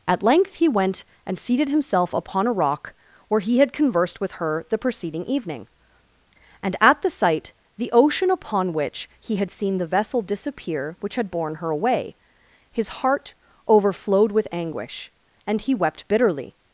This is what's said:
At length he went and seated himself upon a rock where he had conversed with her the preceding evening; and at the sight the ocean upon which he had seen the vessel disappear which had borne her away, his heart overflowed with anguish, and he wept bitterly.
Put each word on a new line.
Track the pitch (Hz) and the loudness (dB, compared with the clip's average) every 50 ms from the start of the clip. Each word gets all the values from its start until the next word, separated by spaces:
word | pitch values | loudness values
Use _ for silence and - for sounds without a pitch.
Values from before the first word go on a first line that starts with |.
| _ | _
At | - 180 156 185 | 0 -2 2 4
length | 220 277 349 392 - - | 4 4 4 4 2 0
he | - 330 | 0 0
went | 330 233 202 190 190 190 - - _ _ _ _ | 2 2 2 0 0 -2 -4 -10 _ _ _ _
and | - 185 | -8 -8
seated | - - - 240 247 302 277 | -6 -2 0 0 0 2 2
himself | 285 311 269 - - 180 180 175 - | 0 0 0 2 2 2 2 0 -2
upon | 185 - - - 190 202 | -4 -6 -2 -2 0 0
a | 240 | 0
rock | 233 190 160 139 147 - - - - _ _ _ - - _ | 2 2 2 0 0 -2 -6 -18 -20 _ _ _ -20 -20 _
where | _ 208 220 | _ -2 0
he | 175 214 240 | 2 2 4
had | 247 285 247 - | 4 4 4 4
conversed | - 302 269 185 170 180 175 - - | 0 0 2 4 2 0 0 -2 -6
with | 202 185 - | -6 -6 -4
her | - 170 156 156 160 160 _ | -4 -4 -2 -2 -4 -2 _
the | 220 | -4
preceding | 214 - 254 226 - - 165 151 160 180 | -2 -2 -2 -2 -2 -6 -6 -6 -6 -4
evening; | - 269 285 226 180 147 113 98 _ _ _ _ _ _ _ _ _ _ _ _ _ _ _ _ _ - - | -2 -4 -4 -4 -6 -8 -8 -10 _ _ _ _ _ _ _ _ _ _ _ _ _ _ _ _ _ -18 -6
and | - 196 185 - | -6 -6 0 4
at | 214 240 294 - | 6 6 6 4
the | - 370 | 0 -2
sight | - - 220 175 160 156 - - _ _ _ _ _ | 0 2 2 2 2 0 -4 -10 _ _ _ _ _
the | - - - | -8 -6 4
ocean | - 233 269 302 - - 381 359 | 4 6 6 6 2 2 2 0
upon | 370 370 - - 220 196 185 180 | 0 0 -2 -4 -2 0 0 0
which | 160 156 143 - - - - _ _ _ | -2 -2 -2 -2 -4 -8 -12 _ _ _
he | - - 220 | -6 -4 -2
had | 190 202 180 | -2 -2 -4
seen | - - 208 196 196 | -4 -4 -2 -2 0
the | 185 180 | -2 -2
vessel | 160 180 190 214 - - 240 | 0 0 0 0 0 -2 -4
disappear | 196 170 202 196 - 285 277 - - - 160 143 135 151 175 _ | -2 -2 -4 -4 -4 -6 -8 -8 -6 -4 -4 -4 -4 -6 -8 _
which | - 202 - | -8 -6 -4
had | 247 233 180 | -4 -4 -2
borne | - 170 160 156 160 | -4 -4 -4 -4 -6
her | 156 170 160 | -6 -4 -4
away, | 156 151 185 254 247 160 92 92 - _ _ _ _ _ _ _ _ _ _ _ | -2 0 0 0 0 0 -2 -6 -14 _ _ _ _ _ _ _ _ _ _ _
his | _ - 214 - - - - | _ -4 -4 -4 -6 -2 0
heart | 262 277 285 _ - - _ _ _ _ _ _ | 0 0 0 _ -14 -20 _ _ _ _ _ _
overflowed | - 220 208 196 202 180 - - 208 196 196 214 226 | 4 4 6 6 2 -2 -2 -2 0 4 4 4 4
with | 202 214 214 - - | 2 -2 -2 -2 -6
anguish, | 175 170 165 147 110 107 123 - - - - _ _ _ _ _ _ _ | -6 -6 -6 -6 -8 -8 -8 -10 -12 -12 -14 _ _ _ _ _ _ _
and | - 214 214 | -4 -4 -2
he | - - 269 | 0 -2 0
wept | 208 175 156 - - - | 0 0 -2 -2 -6 -2
bitterly. | _ 202 226 254 208 160 139 120 - _ _ _ _ | _ 2 4 4 2 2 -2 -8 -12 _ _ _ _